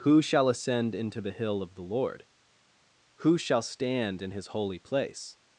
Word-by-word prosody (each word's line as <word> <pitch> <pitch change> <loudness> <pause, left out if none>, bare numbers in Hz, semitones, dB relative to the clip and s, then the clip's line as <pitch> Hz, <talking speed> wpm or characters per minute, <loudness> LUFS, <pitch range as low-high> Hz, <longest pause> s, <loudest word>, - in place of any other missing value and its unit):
"Who 150 +2 +8
shall 135 -3 +5
ascend 120 -2 0
into 110 0 -5
the 100 - -5
hill 105 -1 -2
of 95 0 -9
the 95 - -15
Lord, 90 - -3 0.9
who 165 +2 +5
shall 120 - +2
stand 120 -6 -2
in 95 -1 -7
His 95 -1 -9
holy 100 -5 -4
place? - - -4
115 Hz, 170 wpm, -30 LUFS, 100-130 Hz, 0.9 s, Who